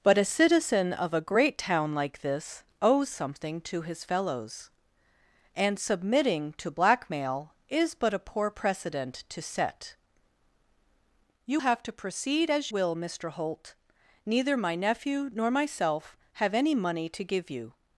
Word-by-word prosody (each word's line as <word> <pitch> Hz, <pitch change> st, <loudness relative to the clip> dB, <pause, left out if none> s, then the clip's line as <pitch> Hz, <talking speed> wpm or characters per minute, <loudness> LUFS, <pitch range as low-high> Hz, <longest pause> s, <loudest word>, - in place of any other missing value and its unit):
But 200 Hz, 0 st, +8 dB
a 205 Hz, -, +6 dB
citizen 315 Hz, -, +5 dB
of 175 Hz, -2 st, -3 dB
a 165 Hz, -, +2 dB
great 235 Hz, -, +4 dB
town 155 Hz, -5 st, +1 dB
like 145 Hz, -1 st, -3 dB
this, 140 Hz, +2 st, -5 dB, 0.2 s
owes 270 Hz, +6 st, +5 dB
something 155 Hz, -, -6 dB
to 170 Hz, 0 st, -5 dB
his 165 Hz, 0 st, -8 dB
fellows, 180 Hz, -, -4 dB, 0.8 s
and 200 Hz, 0 st, +1 dB
submitting 200 Hz, -, +1 dB
to 170 Hz, -, -8 dB
blackmail 155 Hz, -, +2 dB, 0.2 s
is 320 Hz, +3 st, +2 dB
but 225 Hz, -3 st, +1 dB
a 195 Hz, -, -1 dB
poor 210 Hz, +1 st, -2 dB
precedent 170 Hz, -, -4 dB
to -, -, -9 dB
set. -, -, -4 dB, 1.5 s
You 290 Hz, +6 st, 0 dB
have 245 Hz, -5 st, +2 dB
to 230 Hz, -, -8 dB
proceed 275 Hz, -, -1 dB
as 290 Hz, -1 st, +1 dB
will, 190 Hz, -5 st, 0 dB
Mister 170 Hz, 0 st, -6 dB
Holt; 160 Hz, -1 st, -7 dB, 0.5 s
neither 260 Hz, +6 st, +3 dB
my 175 Hz, -10 st, 0 dB
nephew 270 Hz, +9 st, -1 dB
nor 225 Hz, +2 st, +1 dB
myself, 180 Hz, -, -1 dB, 0.2 s
have 210 Hz, -2 st, 0 dB
any 285 Hz, +7 st, +3 dB
money 170 Hz, -7 st, -1 dB
to 200 Hz, -, -7 dB
give 185 Hz, -2 st, -3 dB
you." 120 Hz, -4 st, -9 dB
195 Hz, 145 wpm, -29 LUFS, 160-245 Hz, 1.5 s, But